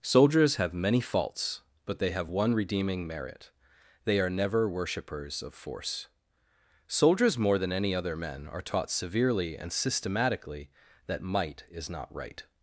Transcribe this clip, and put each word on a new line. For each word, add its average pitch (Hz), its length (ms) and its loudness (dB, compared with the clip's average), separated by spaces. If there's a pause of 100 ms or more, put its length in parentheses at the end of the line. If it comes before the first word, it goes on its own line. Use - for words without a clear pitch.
Soldiers 147 520 6
have 87 180 0
many 95 260 2
faults, - 640 -4 (240)
but - 140 -6
they 92 100 0
have 87 220 -2
one 104 240 2
redeeming 98 520 0
merit; 78 460 -10 (540)
they 104 160 2
are 92 80 2
never 101 400 0
worshippers 78 760 -6
of 69 100 -12
force. - 540 -10 (800)
Soldiers 185 500 4
more 101 220 4
than 90 140 0
any 95 200 0
other 90 220 -2
men 73 320 -8
are 90 140 -8
taught - 280 -2
severely 95 680 0
and 87 160 -8
systematically 95 960 -2 (380)
that 85 140 -4
might 92 480 -4
is 85 200 -10
not 80 260 -10
right. 65 280 -10 (200)